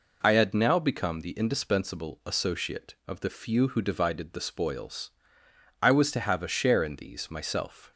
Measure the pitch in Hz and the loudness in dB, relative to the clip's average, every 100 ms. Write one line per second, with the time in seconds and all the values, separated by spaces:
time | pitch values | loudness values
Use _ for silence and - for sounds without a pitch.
0 | _ _ 107 110 101 104 117 175 147 - | _ _ 4 6 4 4 4 4 0 -2
1 | 87 82 85 82 110 139 - 98 - 85 | -2 -2 -6 -4 -2 -2 0 0 0 -8
2 | 80 - - - 95 87 - - - - | -8 -10 -6 -4 -2 -4 -6 -8 -12 -20
3 | - - - - - 113 131 123 98 90 | -12 -6 -6 -8 -2 0 2 0 -2 0
4 | 85 80 80 - - - 82 64 52 - | -2 -2 -8 -8 -8 -4 -4 -4 -10 -12
5 | - _ _ _ _ _ _ _ 123 139 | -14 _ _ _ _ _ _ _ 6 6
6 | 147 120 104 90 85 - 127 110 78 73 | 4 0 0 -2 -2 0 2 4 2 -4
7 | - - - 78 - 95 - - - | -12 -12 -10 -10 -4 -4 -6 -14 -20